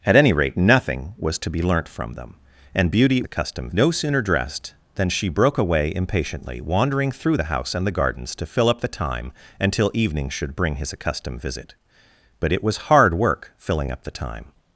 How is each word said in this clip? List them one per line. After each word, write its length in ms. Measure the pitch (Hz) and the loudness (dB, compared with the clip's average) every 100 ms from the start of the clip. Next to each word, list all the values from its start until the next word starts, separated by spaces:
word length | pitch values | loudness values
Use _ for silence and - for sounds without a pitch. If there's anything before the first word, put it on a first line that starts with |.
At 120 | - | 6
any 180 | 110 147 | 6 6
rate 240 | 76 69 90 | 4 2 4
nothing 560 | 95 127 - 65 76 107 | 6 6 2 -6 -8 -4
was 200 | 80 80 | -4 -2
to 100 | - | -4
be 120 | 82 | -2
learnt 260 | 87 85 78 | 0 0 -2
from 280 | - 57 | -10 -10
them, 200 | 62 60 - _ _ - | -10 -14 -18 _ _ -4
and 160 | - 175 | 0 2
Beauty 320 | 110 131 131 | 4 4 2
accustomed 480 | 127 - - - 62 | -2 -6 -6 -6 -4
no 160 | 87 151 | 2 2
sooner 320 | 165 151 139 | 2 -2 -2
dressed 520 | 98 76 62 - - _ _ | 0 0 -2 -10 -14 _ _
than 160 | - 92 | -2 -2
she 180 | - 98 | 0 -2
broke 300 | 78 127 139 | 2 2 2
away 340 | 92 80 76 | 0 2 0
impatiently, 680 | 87 92 95 73 73 - 60 | -2 -2 -2 -2 -8 -10 -10
wandering 520 | 73 92 135 139 139 | -2 0 0 0 -4
through 240 | 131 160 | -2 -2
the 160 | 143 78 | 0 -2
house 240 | 69 - | -4 -4
and 120 | 90 95 | -2 -2
the 60 | |
gardens 440 | 85 67 58 62 - | 0 -2 -2 -10 -8
to 100 | 85 | -4
fill 220 | - 117 | 0 0
up 140 | 120 | 0
the 60 | 131 | -4
time 440 | - 73 60 62 - - - | -4 -4 -4 -8 -14 -20 -2
until 320 | 98 104 101 | 0 2 0
evening 340 | 117 110 76 69 | 2 0 0 -4
should 260 | - 71 | -6 -8
bring 220 | 67 87 71 | -2 -2 -2
his 160 | 73 | -6
accustomed 480 | - - - - 62 | -6 -6 -6 -8 -8
visit. 340 | 67 - - - _ _ _ _ _ _ | -8 -10 -14 -20 _ _ _ _ _ _
But 140 | 78 | -2
it 100 | - | 0
was 260 | 107 - - | 0 -4 4
hard 260 | 151 107 | 6 6
work 380 | 82 110 - - _ | 4 0 -2 -8 _
filling 320 | - 82 69 | -2 -2 -2
up 140 | 64 | -6
the 60 | - | -10
time. 360 | - 64 55 - _ _ | -10 -10 -10 -16 _ _